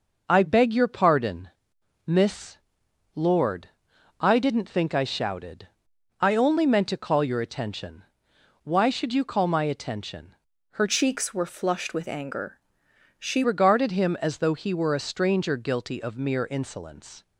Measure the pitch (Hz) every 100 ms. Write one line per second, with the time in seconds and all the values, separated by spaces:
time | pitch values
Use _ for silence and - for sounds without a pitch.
0 | _ _ - 185 175 220 247 226 240 -
1 | 180 147 117 87 92 _ _ _ _ _
2 | - 175 202 - - - _ _ _ _
3 | _ - 165 180 120 92 - _ _ _
4 | _ _ 175 240 269 226 185 190 160 147
5 | 131 - 110 92 85 82 - _ _ _
6 | _ _ 196 214 262 311 311 214 190 185
7 | - 151 147 120 117 - 110 98 90 80
8 | _ _ _ _ _ _ 147 175 233 -
9 | 262 254 262 214 180 160 151 143 - 107
10 | - 85 85 _ _ _ _ - 208 -
11 | 269 262 - 190 175 - 185 175 - 165
12 | 170 147 139 - 98 - _ _ _ _
13 | _ _ - 262 247 190 190 226 262 185
14 | 180 175 156 139 160 156 202 170 160 143
15 | - - 185 190 175 135 117 123 - 127
16 | 120 113 139 131 120 139 131 104 80 73
17 | - - _